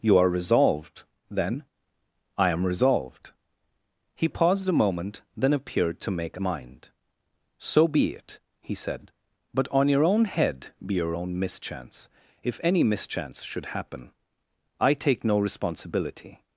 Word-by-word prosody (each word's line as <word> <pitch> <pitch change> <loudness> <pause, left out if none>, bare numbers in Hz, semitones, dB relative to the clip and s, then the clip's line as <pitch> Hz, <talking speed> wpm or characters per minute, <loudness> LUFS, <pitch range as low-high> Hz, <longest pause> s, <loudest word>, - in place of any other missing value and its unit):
"You 105 -4 +7
are 90 0 +5
resolved, 90 -4 +3 0.3
then?" 115 - -2 0.7
"I 95 -2 +3
am 85 +2 0
resolved!" 90 - 0 0.8
He 165 - +1
paused 185 +4 +1
a 185 - +4
moment, 100 0 -2 0.2
then 135 +2 +3
appeared 125 - -1
to 95 -5 -3
make 85 +2 -6
mind. 70 -10 -6 0.7
"So 155 +2 +5
be 150 -2 +1
it!" - - -16 0.2
he - - -6
said - - -5 0.4
"But 135 0 0
on 140 +1 +3
your 140 +2 +4
own 210 +6 +4
head 65 - -1 0.2
be 100 - -2
your 85 -2 -1
own 90 +1 -5
mischance, 95 0 -3 0.3
if 120 - -4
any 175 +1 +4
mischance 105 -2 -1
should - - -7
happen! 60 - -9 0.7
I 140 - +5
take 135 -5 0
no 105 -2 +3
responsibility. 100 -1 -4
100 Hz, 140 wpm, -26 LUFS, 90-140 Hz, 0.8 s, You